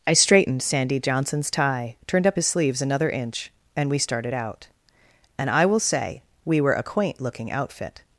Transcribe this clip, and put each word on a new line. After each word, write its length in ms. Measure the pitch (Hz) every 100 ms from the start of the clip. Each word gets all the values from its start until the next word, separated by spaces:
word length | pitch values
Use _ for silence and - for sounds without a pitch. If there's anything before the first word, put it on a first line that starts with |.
| -
I 60 |
straightened 500 | 160 - 196 143 127
Sandy 360 | - 143 131 135
Johnson's 520 | 135 131 135 147 147
tie, 440 | - 139 127 120 - -
turned 180 | 185
up 120 | 185
his 120 | 185 160
sleeves 340 | 180 147 127
another 280 | 139 139 156
inch, 420 | 135 120 - - _ _
and 160 | - 143
we 80 | 143
started 340 | - 120 120
out. 340 | 127 113 - - _ _ _ _ _ _ -
And 120 | 135
I 160 | 135 185
will 140 | 220
say 420 | - 143 101 - _ _ -
we 160 | 156
were 120 | 139
a 100 | -
quaint 400 | - - 196 -
looking 300 | 123 - 113
outfit. 500 | 139 131 - 92 - _